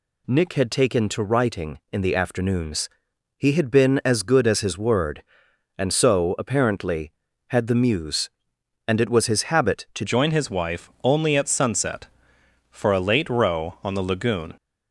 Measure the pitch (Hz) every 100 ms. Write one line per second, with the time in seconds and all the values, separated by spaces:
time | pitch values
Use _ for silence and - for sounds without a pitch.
0 | _ _ - 131 175 147 120 - 131 127
1 | 104 - 101 117 123 95 78 69 _ 107
2 | 92 87 90 - 92 92 80 76 - _
3 | _ _ _ _ 139 151 131 135 131 139
4 | 131 120 95 131 113 104 101 87 110 104
5 | 78 71 _ _ _ _ _ - 95 -
6 | 131 95 87 98 - 139 120 98 90 80
7 | 76 _ _ _ _ 123 117 120 123 98
8 | 78 - - _ _ _ _ _ - 110
9 | 113 117 113 104 - 160 110 - - -
10 | 110 117 156 156 139 92 82 85 - _
11 | 123 151 156 143 139 - 131 104 92 -
12 | - _ _ _ _ _ _ - 107 95
13 | 92 123 170 120 101 82 82 - 101 98
14 | 92 92 120 95 80 - _ _ _